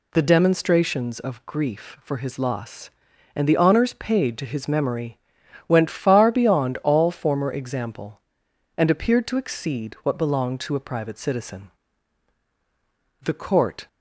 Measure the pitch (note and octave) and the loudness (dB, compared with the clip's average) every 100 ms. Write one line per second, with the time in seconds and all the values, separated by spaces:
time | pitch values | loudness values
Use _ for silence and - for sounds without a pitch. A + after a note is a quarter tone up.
0 | _ E3 D3 E3+ F#3 F#3 - E3+ E3 C#3+ | _ -2 4 4 4 0 2 2 2 -4
1 | A#2+ A#2 - A#2+ - D3 C#3+ G#2 - - | -6 -6 -10 -10 -10 -6 -6 -6 -16 -20
2 | - C3+ C3 - B2+ G#2 A#2 - - _ | -8 -6 -6 -4 -4 -4 -8 -18 -20 _
3 | _ _ _ - D3 D#3 F3+ A3 B3 - | _ _ _ -4 0 4 6 4 2 -4
4 | - A3 C3 A2+ B2+ C#3 C3+ D3+ C3+ A#2+ | -2 0 0 -4 -8 -6 -2 -2 -2 -4
5 | A#2 - _ _ _ - _ E3 D#3+ - | -8 -14 _ _ _ -20 _ 4 4 0
6 | - G3 A3+ A#3 A#3+ E3+ B2+ B2+ - D3+ | 6 6 6 4 2 2 0 -2 2 2
7 | E3+ E3+ D#3 C#3 C#3 C#3+ B2+ C3+ A#2 - | 2 0 -2 0 -2 -6 -6 -6 -6 -10
8 | G#2 A2 _ _ _ _ _ - D#3+ D#3+ | -16 -16 _ _ _ _ _ 0 0 2
9 | - A#3+ A#3 B3+ C4 - E3 B2+ A2 - | 2 0 0 -6 -6 -8 -6 -6 -8 -6
10 | C#3+ - - C#3 B2+ C3 - C#3+ - B2 | -4 -2 -2 0 -2 -6 -6 -6 -6 -8
11 | A2 G#2+ - B2 - F#2+ G2 _ _ _ | -8 -6 -6 -6 -8 -16 -16 _ _ _
12 | _ _ _ _ _ _ _ _ _ _ | _ _ _ _ _ _ _ _ _ _
13 | _ _ - D3+ - F#3 A2 - - _ | _ _ -6 -6 0 2 2 -4 -20 _